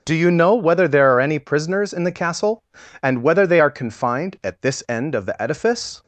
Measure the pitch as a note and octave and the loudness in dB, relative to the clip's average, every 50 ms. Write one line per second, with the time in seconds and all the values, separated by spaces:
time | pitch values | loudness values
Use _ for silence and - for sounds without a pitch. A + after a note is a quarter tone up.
0 | _ - D#3+ D#3+ E3+ F3 F3 E3+ E3 F3+ A3 B3 F3+ D#3+ E3+ E3+ F#3 D3+ C3+ C#3+ | _ -4 -2 0 2 2 4 4 4 4 2 2 2 2 2 2 2 2 4 4
1 | C#3 C3+ B2+ B2 C3 D3 D#3 C#3+ _ - C#3+ D3+ D#3 E3 F#3+ G3 G#3 F#3+ - F3+ | 4 4 4 4 2 0 -2 -6 _ -2 -2 -2 -2 -2 -4 -4 -4 -4 -4 -4
2 | E3+ F3+ F3 - F#3 E3+ E3+ - - G#3 A3+ _ _ _ _ - - - - - | -4 -4 -4 -4 -4 -4 -4 -2 -2 -4 -4 _ _ _ _ -20 -20 -20 -12 -4
3 | - C3+ C3 A#2+ A#2+ D3+ E3+ F#3+ G3 F3 F3 E3+ D3+ C#3+ C#3 - C3 A2+ G#2 - | -2 -2 -2 2 2 2 4 4 4 4 4 4 4 4 0 -4 -8 -8 -6 -4
4 | - A#2+ A#2+ C3 E3+ G3 - _ - F#2+ - _ - C3 C3+ - - - A#2+ A2+ | -4 -2 -2 -2 -6 -8 -10 _ -8 -8 -8 _ -4 -4 -4 -4 -8 -6 -6 -4
5 | C3 D#3+ C#3 A2 F#2+ G2+ - - G#2+ B2 D3+ - - A3+ A#3+ - - - - - | -4 -4 -4 -4 -4 -6 -6 -6 -4 -6 -6 -2 -2 -2 -2 -2 -8 -14 -14 -16
6 | _ | _